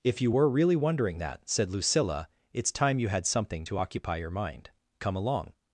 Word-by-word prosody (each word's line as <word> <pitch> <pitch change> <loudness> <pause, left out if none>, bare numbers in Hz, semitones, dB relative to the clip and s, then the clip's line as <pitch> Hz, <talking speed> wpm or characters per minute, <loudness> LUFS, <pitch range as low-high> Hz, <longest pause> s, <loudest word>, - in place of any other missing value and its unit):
If 125 -1 +1
you 120 -2 +3
Were 135 +6 +5
really 165 +6 +5
wondering 145 - 0
that," 75 -6 -8
said 105 -5 +1
Lucilla, 95 -3 +1 0.2
"it's - - +1
time 140 -2 +2
you 115 -3 0
had 95 -2 -1
something 100 -9 0
to 100 +4 -5
occupy 90 -2 -3
your 85 0 -7
mind. 105 +3 -7 0.3
Come 100 -2 -2
along. 95 - -3
105 Hz, 200 wpm, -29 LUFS, 90-130 Hz, 0.3 s, Were